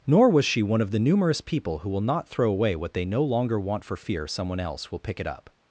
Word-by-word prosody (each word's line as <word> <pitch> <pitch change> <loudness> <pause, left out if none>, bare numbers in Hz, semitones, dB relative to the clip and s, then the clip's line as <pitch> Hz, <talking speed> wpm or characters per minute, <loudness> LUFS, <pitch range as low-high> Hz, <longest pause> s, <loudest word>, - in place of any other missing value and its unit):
Nor 225 - +8
was 145 - +5
she 115 - +2
one 110 +2 +2
of 110 - -1
the 110 +1 0
numerous 155 - +3
people 85 - -4
who 100 - -7
will 100 0 -2
not 110 - -1
throw 120 -4 +1
away 105 -1 +1
what 85 +1 -7
they 90 - -2
no 110 +11 0
longer 120 -5 0
want 100 +1 -4
for - - -7
fear 75 - -6
someone 90 +3 -4
else 80 -7 -7
will - - -7
pick - - -8
it - - -5
up. - - -10
110 Hz, 275 wpm, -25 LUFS, 90-135 Hz, -, Nor